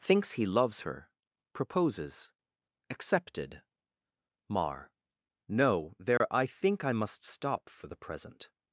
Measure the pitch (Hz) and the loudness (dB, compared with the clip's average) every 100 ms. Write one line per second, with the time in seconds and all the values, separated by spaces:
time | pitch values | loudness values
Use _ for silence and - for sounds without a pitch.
0 | - 196 202 - 104 104 123 - 82 67 | 6 4 4 -2 2 4 2 0 -6 -10
1 | - _ _ _ _ - 135 185 165 95 | -14 _ _ _ _ -6 -2 2 2 0
2 | 73 - - _ _ _ _ _ _ - | -6 -8 -14 _ _ _ _ _ _ -8
3 | - 185 - - 69 67 _ _ _ _ | 0 0 0 -8 -8 -12 _ _ _ _
4 | _ _ _ _ _ 101 78 67 69 _ | _ _ _ _ _ 0 0 -4 -14 _
5 | _ _ _ _ - 110 135 92 78 - | _ _ _ _ -4 2 4 4 -2 -6
6 | 98 120 117 120 131 - 196 202 139 113 | 0 2 2 2 0 0 0 0 0 0
7 | 104 - - - 139 123 - - 73 - | -2 -4 -8 -6 -4 -4 -8 -18 -16 -14
8 | - 78 120 127 - _ _ | -10 -10 -10 -14 -20 _ _